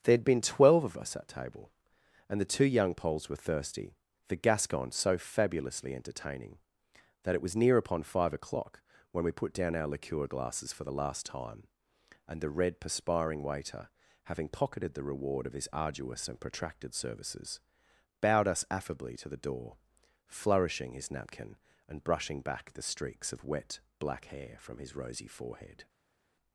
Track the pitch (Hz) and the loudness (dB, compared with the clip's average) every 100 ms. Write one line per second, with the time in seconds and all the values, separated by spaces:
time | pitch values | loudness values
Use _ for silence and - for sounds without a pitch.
0 | - 120 117 123 - - 139 170 127 78 | 8 6 8 4 4 10 10 10 4 -6
1 | - - - 65 64 - 50 _ _ _ | -8 -10 -10 -10 -10 -10 -20 _ _ _
2 | _ _ _ 104 95 - 139 120 98 85 | _ _ _ -2 0 4 6 6 4 2
3 | 85 78 - 71 - 78 69 - 50 - | 0 -2 -4 -6 0 0 -2 -8 -10 -16
4 | _ _ _ 90 113 107 - 71 64 - | _ _ _ 2 4 4 2 -2 -2 0
5 | 101 90 - - 101 85 64 - 65 65 | 2 2 0 2 2 0 -4 -6 -6 -8
6 | 60 67 73 67 53 - _ _ _ - | -8 -8 -8 -8 -10 -16 _ _ _ -20
7 | _ _ 92 92 87 104 120 123 - 85 | _ _ 0 0 0 4 6 6 4 -4
8 | 78 92 85 78 - - - - _ - | 0 2 2 0 -4 -4 -6 -14 _ -20
9 | _ 87 85 - - - 87 82 76 71 | _ 0 0 0 -4 0 0 0 -2 -4
10 | - 78 69 65 62 - - - - 69 | -4 -4 -2 -2 -4 -6 -8 -8 -6 -2
11 | 71 69 - 67 60 53 - _ _ _ | -2 -4 -8 -8 -10 -12 -20 _ _ _
12 | _ - - 80 76 76 90 - 80 - | _ -20 -12 -4 -2 2 2 0 -8 -4
13 | - 85 80 78 71 71 71 - - _ | 0 2 2 -2 -2 -4 -6 -12 -14 _
14 | _ _ - - 78 - 139 - 87 71 | _ _ -8 -4 -4 -2 -2 -2 -6 -4
15 | 69 67 69 67 62 67 - 76 78 71 | -6 -4 -2 -2 -4 -8 -6 -2 -2 -4
16 | 64 60 - 60 - - 82 - 64 - | -8 -8 -10 -8 -10 -6 -8 -8 -10 -6
17 | 62 53 - - - - _ _ _ _ | -6 -8 -10 -12 -12 -14 _ _ _ _
18 | _ _ 104 110 98 85 - 95 - 71 | _ _ 4 6 4 2 -2 -4 -4 -8
19 | 64 60 71 69 71 64 57 - _ _ | -8 -10 -10 -6 -6 -6 -10 -16 _ _
20 | _ _ _ - 107 98 87 - 64 65 | _ _ _ -2 4 4 4 -2 -8 -10
21 | - 69 50 - 55 - _ _ _ 73 | -8 -8 -10 -12 -14 -16 _ _ _ -8
22 | - 80 - 71 67 67 - - - - | 0 0 0 -4 -4 -6 -8 -10 -8 -6
23 | 69 - - - 65 73 - - _ _ | -6 -6 -10 -8 -4 -4 -4 -16 _ _
24 | 76 64 - 71 64 53 - 60 67 69 | -6 -6 -10 -12 -12 -14 -14 -12 -10 -8
25 | 60 58 53 - 62 57 - - - _ | -8 -10 -14 -10 -10 -10 -16 -18 -20 _
26 | _ _ _ _ _ | _ _ _ _ _